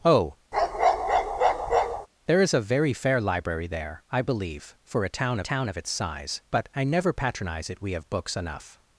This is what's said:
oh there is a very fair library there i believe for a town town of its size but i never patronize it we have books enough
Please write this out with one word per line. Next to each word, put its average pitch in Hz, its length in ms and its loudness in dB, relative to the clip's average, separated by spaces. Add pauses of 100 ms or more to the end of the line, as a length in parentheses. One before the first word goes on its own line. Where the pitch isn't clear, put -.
oh 110 320 6 (1900)
there 175 140 6
is 180 140 4
a 127 60 4
very 127 320 2
fair 131 280 2
library 87 460 -2
there 80 420 -8
i 127 140 0
believe 92 600 -4
for 113 180 -2
a 92 60 -2
town 123 320 -2
town 131 300 -2
of 95 80 -6
its 85 140 -8
size 73 600 -6
but 117 240 -2
i 139 80 -2
never 165 300 0
patronize 90 580 -4
it - 100 -10
we 101 120 -4
have 82 180 -6
books - 260 -4
enough 85 440 -8 (180)